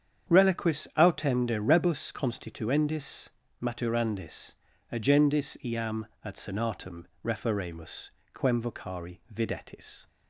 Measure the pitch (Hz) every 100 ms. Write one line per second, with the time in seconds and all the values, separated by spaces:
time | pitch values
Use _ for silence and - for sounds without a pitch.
0 | _ _ _ 175 196 180 175 151 - -
1 | 175 170 143 123 120 110 107 170 156 151
2 | - - 127 - - - 110 143 151 156
3 | - - - _ _ _ 120 117 120 117
4 | 113 101 82 - - - _ _ _ 117
5 | 110 143 147 147 139 - 127 113 113 110
6 | 104 _ 107 - - 98 117 98 - 85
7 | 82 _ 113 110 120 104 90 82 80 -
8 | - _ _ - 135 120 117 - - 92
9 | 87 87 _ 104 107 82 - - - -
10 | - _